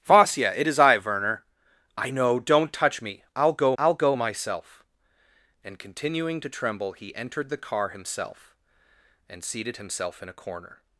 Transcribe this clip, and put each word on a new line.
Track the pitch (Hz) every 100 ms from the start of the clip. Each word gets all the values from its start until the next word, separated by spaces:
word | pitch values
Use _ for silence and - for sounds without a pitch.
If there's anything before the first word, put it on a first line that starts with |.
"Vasya, | - 202 202 - 107
it | 95 160
is | 143
I, | 139 110
Werner." | 104 101 101 110 _ _ _ _ _ -
"I | 127
know. | 131 123 120
Don't | 113 151 160
touch | - 151 -
me. | 110 98 _
I'll | - 151
go | 156 135 131
I'll | 156
go | 170 143
myself." | 135 113 101 - 90 _ - _ _ _ _ _ _ _ _
And | 101 98
continuing | 101 92 147 160 165 165
to | 143
tremble | - 120 104 98
he | - 98
entered | - 123 - 139
the | 143
car | - 107 98
himself | 98 92 - 92 - _ _ _ _ _ _ _ _ _
and | 90
seated | - 113 113 120
himself | 101 - 90 -
in | 92
a |
corner. | - - 87 87 - _